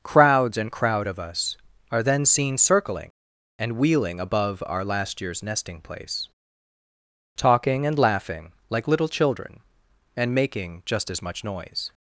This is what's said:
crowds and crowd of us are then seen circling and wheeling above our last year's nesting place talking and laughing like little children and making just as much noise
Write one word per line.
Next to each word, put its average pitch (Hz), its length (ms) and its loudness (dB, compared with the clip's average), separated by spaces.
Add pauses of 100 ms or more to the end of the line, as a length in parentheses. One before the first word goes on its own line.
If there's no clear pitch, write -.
crowds 135 540 6
and 110 140 -4
crowd 110 360 0
of 95 140 -6
us - 380 -8 (340)
are 117 120 0
then 139 220 2
seen 139 320 2
circling 151 540 2 (460)
and 117 200 -4
wheeling 123 420 2
above 101 460 -2
our 92 180 -2
last 101 360 -4
year's 95 240 -8
nesting 101 380 -8
place - 460 -10 (1080)
talking 131 500 2
and 151 140 0
laughing 95 520 0 (180)
like 113 180 -4
little 156 200 2
children - 520 -2 (560)
and 120 180 -2
making 95 520 -4
just - 240 -4
as 90 120 -8
much 87 220 -8
noise - 480 -8 (220)